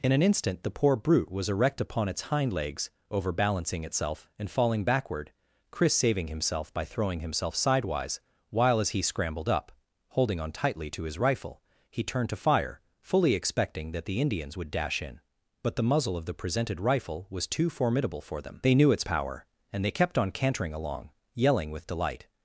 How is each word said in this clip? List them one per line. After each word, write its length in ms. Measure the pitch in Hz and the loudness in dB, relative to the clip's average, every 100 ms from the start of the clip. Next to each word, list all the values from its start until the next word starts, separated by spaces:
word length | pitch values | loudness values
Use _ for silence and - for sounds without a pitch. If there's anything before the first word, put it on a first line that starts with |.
In 80 | 131 | 4
an 120 | 135 | 4
instant 400 | 190 202 - 90 | 4 4 0 -2
the 80 | - | -6
poor 240 | - 143 | 2 2
brute 360 | 127 151 156 80 | 4 4 4 4
was 160 | 95 101 | -2 0
erect 320 | 98 131 - | 2 2 0
upon 300 | - 117 101 | -2 0 0
its 140 | 90 | -2
hind 280 | - 147 131 | -2 0 0
legs, 380 | 87 73 73 - _ _ | 0 -2 -4 -10 _ _
overbalancing 720 | 101 90 87 104 95 82 87 | -2 -2 0 0 0 -2 -6
itself 460 | 80 - 78 80 - - | -4 -4 -4 -6 -12 -8
and 100 | 107 | -4
falling 340 | - 120 110 | 2 2 2
backward, 480 | 101 131 - 78 76 _ _ _ _ | 0 0 -2 -8 -8 _ _ _ _
Chris 240 | - 165 | 0 2
saving 340 | - 120 95 82 | 4 2 2 -2
himself 460 | 80 - 80 78 | -4 -2 -2 -4
by 100 | 87 | -6
throwing 360 | 78 - 101 85 | -4 -2 -2 -2
himself 360 | 80 - 85 | -4 -4 -4
sidewise, 640 | - 139 131 104 71 65 - _ _ _ | 0 2 2 0 -4 -4 -8 _ _ _
while 300 | 104 123 117 | 2 4 4
as 100 | 104 | 2
he 140 | 101 | 0
scrambled 440 | - - 82 80 82 | -2 -2 -2 -2 0
up, 240 | 82 - - _ _ _ | -2 -2 -20 _ _ _
holding 300 | - 123 87 | 0 0 0
on 120 | 78 | -4
tightly 380 | - 143 80 78 | -2 -4 -2 -8
to 140 | - | -6
his 160 | 80 76 | -6 0
rifle, 420 | 127 135 95 - _ _ _ | 0 0 -6 -14 _ _ _
he 120 | - | -6
turned 280 | - 127 113 | -4 -2 -2
to 60 | 101 | 0
fire, 440 | 156 135 67 - _ _ | 2 2 0 -10 _ _
fully 320 | - 190 170 | 0 2 4
expecting 580 | 95 - - 101 - 78 | 2 0 -2 -2 -4 -6
that 140 | 82 - | -6 -4
the 160 | 98 | 0
Indians 340 | 147 95 71 | 0 -2 -4
would 160 | 92 78 | -8 -4
dash 320 | 82 76 - | -4 -4 -4
in; 160 | 73 58 _ _ _ _ | -8 -12 _ _ _ _
but 120 | - | -4
the 80 | - | 0
muzzle 340 | 117 151 120 87 | 2 2 0 -4
of 100 | 82 | -6
the 60 | |
presented 460 | - 92 110 117 90 | -6 -4 -2 -2 -2
rifle 480 | 107 135 - 80 95 | 0 0 -2 -8 -6
was 160 | 95 | -8
too 240 | - - 170 | -4 -2 -2
formidable 520 | - 123 123 113 76 | 0 0 2 -2 -6
for 200 | - 78 | -8 -8
them 200 | - - | -8 0
they 120 | 131 | 4
knew 180 | 127 147 | 6 6
its 100 | 110 | 4
power, 460 | - 80 69 64 _ _ _ | 0 -2 -2 -10 _ _ _
and 100 | 101 | -4
they 80 | 98 | -2
kept 280 | - 175 - | 0 2 2
on 120 | 98 | 0
cantering 440 | - 135 127 85 | 0 0 0 -4
along, 360 | 78 78 67 - _ _ | -4 -6 -6 -10 _ _
yelling 360 | - 127 120 76 | 0 2 2 0
with 160 | 76 - | -6 -6
delight. 400 | 85 82 64 - _ | -2 -2 -4 -16 _